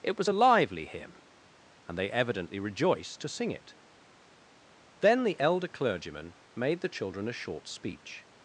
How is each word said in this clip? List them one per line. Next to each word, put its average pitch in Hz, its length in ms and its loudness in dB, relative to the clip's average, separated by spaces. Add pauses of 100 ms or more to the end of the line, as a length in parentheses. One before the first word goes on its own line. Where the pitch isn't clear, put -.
It 196 140 0
was 196 120 2
a 202 60 4
lively 196 540 4
hymn, - 380 -12 (640)
and 85 100 -4
they 98 120 0
evidently 104 500 -2
rejoiced 107 600 -2
to 151 60 -6
sing 226 240 -4
it. - 220 -12 (1300)
Then 240 240 6
the 196 160 0
elder 175 280 4
clergyman 85 680 -4 (200)
made 147 260 0
the 185 80 -4
children 98 400 -6
a 120 40 -4
short 82 360 -8
speech. - 580 -12 (180)